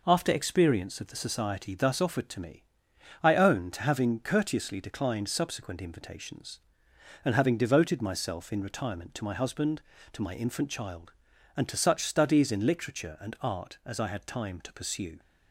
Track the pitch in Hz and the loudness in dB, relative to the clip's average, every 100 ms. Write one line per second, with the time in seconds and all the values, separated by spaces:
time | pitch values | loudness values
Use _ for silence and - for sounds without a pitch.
0 | - 175 - - - - 165 110 95 - | 6 4 6 0 2 6 6 6 0 -8
1 | 104 - 117 - 104 98 - 92 135 - | -10 -8 -6 -2 -2 -2 -6 0 0 2
2 | 180 - - - 85 - _ _ _ _ | 0 -2 -6 -10 -10 -12 _ _ _ _
3 | - - 160 160 190 110 87 - 139 135 | -20 2 4 8 6 6 -2 -2 0 2
4 | 123 113 - 208 208 110 - 98 98 - | 2 2 2 0 2 -2 -2 -8 -8 -4
5 | 131 107 101 - 165 - - 87 87 82 | -2 -2 -2 -2 -4 -6 -10 -10 -10 -10
6 | - - - - - - _ _ _ _ | -14 -12 -12 -14 -16 -18 _ _ _ _
7 | - - 139 123 127 117 120 139 170 151 | -20 -4 0 4 4 4 6 6 4 0
8 | 104 - - 85 - 104 98 - 127 87 | -2 -2 -4 -6 -4 -6 -6 -6 -6 -6
9 | 87 - 104 101 127 - 151 151 _ - | -10 -8 -6 -2 -4 0 -2 -2 _ -20
10 | - - 98 - 113 - 143 - 101 85 | -18 -6 -6 -2 -4 -2 -4 -4 -8 -10
11 | 85 _ _ _ _ - 123 - 180 160 | -14 _ _ _ _ -4 -4 2 2 2
12 | - - 151 151 139 101 117 170 - - | 0 2 4 4 4 2 0 0 -6 -10
13 | 85 78 101 - 131 92 - - - 117 | -10 -10 -12 -6 -4 -4 -8 -14 -10 -4
14 | 104 101 - 123 104 87 - - - - | -4 -6 -8 -6 -6 -8 -12 -12 -8 -6
15 | 90 78 _ _ _ | -8 -10 _ _ _